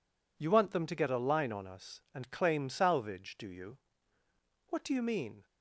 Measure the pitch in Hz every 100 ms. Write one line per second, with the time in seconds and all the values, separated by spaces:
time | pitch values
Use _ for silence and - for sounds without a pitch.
0 | _ _ _ _ 151 214 208 185 160 160
1 | 147 127 127 156 135 104 95 95 - -
2 | _ 143 123 - 180 151 135 - 185 156
3 | 107 92 98 - 104 90 92 135 _ _
4 | _ _ _ _ _ _ _ 320 - 262
5 | 233 214 117 104 _ _